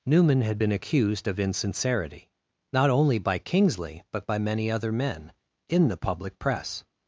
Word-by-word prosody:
Newman 145 -2 +5
had 110 -2 -2
been 110 -1 +1
accused 105 -1 0
of 100 -1 -2
insincerity, 100 - -2 0.4
not 130 +2 +4
only 135 -2 +4
by 95 -1 0
Kingsley 90 - 0
but 105 -2 -6
by 105 -1 -2
many 110 +1 -1
other 115 0 -2
men, 110 - -4 0.4
in 170 -3 +4
the 95 - -4
public - - -5
press. - - -3
110 Hz, 160 wpm, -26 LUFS, 100-135 Hz, 0.4 s, Newman